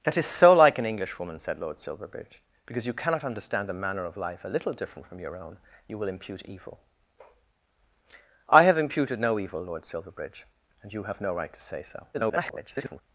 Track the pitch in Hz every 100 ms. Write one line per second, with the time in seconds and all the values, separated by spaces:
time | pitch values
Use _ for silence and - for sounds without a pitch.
0 | - 170 151 - 175 180 151 - 113 107
1 | 92 - 87 82 - 78 82 76 - 76
2 | 101 - - - _ _ - 120 117 117
3 | 165 165 139 107 - 107 98 92 98 98
4 | 87 92 87 87 95 139 - 131 - -
5 | - 90 80 87 82 90 - - - 107
6 | 101 92 - 95 - 95 - - _ _
7 | _ _ - _ _ _ _ _ _ _
8 | _ - _ _ - 156 175 160 151 156
9 | 139 113 113 107 95 82 90 82 - 82
10 | 90 80 71 - - _ _ _ 101 107
11 | 98 98 101 87 78 - - 78 - -
12 | - - 110 - - - - - - -
13 | _